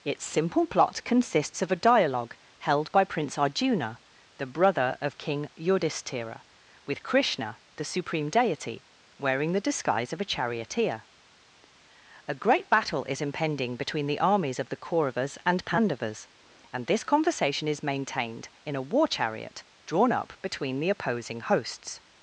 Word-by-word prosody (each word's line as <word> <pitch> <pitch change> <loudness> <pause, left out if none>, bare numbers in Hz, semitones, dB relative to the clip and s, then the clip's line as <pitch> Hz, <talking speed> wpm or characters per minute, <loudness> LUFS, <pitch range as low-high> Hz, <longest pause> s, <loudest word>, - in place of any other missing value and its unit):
Its - - -4
simple 170 - +1
plot - - +3
consists 235 - +1
of 190 - -1
a 185 -1 0
dialogue 135 - +5 0.2
held 150 0 +1
by 195 -1 +7
Prince 155 -8 -4
Arjuna, 145 - +1 0.4
the 140 - -5
brother 150 -2 +3
of 145 +1 -4
King 150 -1 -4
Yudhisthira, 160 -9 -2 0.5
with 140 - -4
Krishna, 265 +1 +1 0.2
the 155 - -6
Supreme 165 -3 -3
Deity, 155 - +1 0.3
wearing 140 +4 0
the 200 +8 -1
disguise 125 - 0
of - - -6
a 200 - -3
charioteer. 120 - -2 1.3
A - - -2
great 385 - +3
battle 220 -1 +3
is 135 +1 -4
impending 145 -4 -2
between 145 +4 -3
the 145 0 -1
armies 180 -11 +3
of 135 - -4
the - - -6
Kauravas 140 -5 -1
and 180 +1 +2
Pandavas, 115 - -1 0.4
and 125 -1 -6
this 220 - +2
conversation 290 - +2
is 150 0 -2
maintained 135 -5 -4 0.2
in 145 -2 -4
a - - -3
war 275 - +3
chariot - - -3 0.2
drawn - - +4
up - - -3
between 145 -8 -4
the 170 +7 +1
opposing 120 - -4
hosts. - - -2
150 Hz, 150 wpm, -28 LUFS, 130-190 Hz, 1.3 s, by